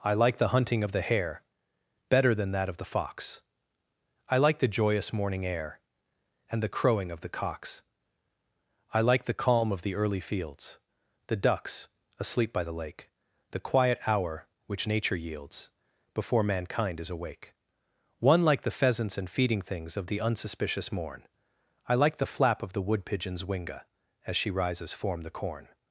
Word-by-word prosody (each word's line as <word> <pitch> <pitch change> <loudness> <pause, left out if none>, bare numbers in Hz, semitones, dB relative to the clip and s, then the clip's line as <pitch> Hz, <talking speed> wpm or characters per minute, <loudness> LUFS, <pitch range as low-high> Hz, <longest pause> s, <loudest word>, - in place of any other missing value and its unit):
I 105 0 +2
like 120 +2 +4
the - - +5
hunting 120 -3 +2
of 105 -2 -2
the - - +1
hare - - 0 0.7
Better 130 -2 +6
than 100 -3 -2
that 95 -1 0
of 90 - -7
the - - -10
fox; - - -3 0.9
I 130 - +4
like 150 +3 +5
the 120 -7 +1
joyous 105 -2 +3
morning 100 -3 -2
air, 80 -4 -5 0.7
And 115 -1 -2
the 110 - -3
crowing 105 -8 +2
of 85 - -8
the - - -9
cocks. - - -5 1.1
I 110 - +4
like 125 +2 +4
the - - 0
calm 115 -4 +3
of 95 - -5
the 95 +1 -3
early 105 -2 0
fields, 85 -6 -5 0.5
The - - 0
ducks - - +1 0.3
asleep 115 -2 +2
by 90 - 0
the 85 - -7
lake, 80 -2 -9 0.4
The - - -4
quiet 125 -2 +3
hour 90 -7 0 0.2
which 100 +1 -3
Nature 105 -2 +1
yields 80 -4 -7 0.4
Before 115 -3 +1
mankind 95 -2 -2
is 85 - -2
awake. 85 -1 -9 0.6
One 155 +8 +7
like 150 -4 +4
the - - -3
pheasants 115 -7 +3
and 95 -2 -5
feeding 115 -3 +2
things 80 -2 -6
Of 95 -2 -4
the 105 0 -2
unsuspicious 115 -1 0
morn; - - -6 0.7
I 125 - +4
like 150 +4 +4
the 135 - -1
flap 120 -4 +3
of 90 - -7
the 100 - -2
wood 105 -2 0
pigeon's 95 -2 -3
winga 90 -3 -5 0.5
As - - -1
she - - +2
rises 90 -3 -1
form 90 -5 -4
the 80 - -10
corn. - - -7
105 Hz, 175 wpm, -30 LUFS, 90-115 Hz, 1.1 s, One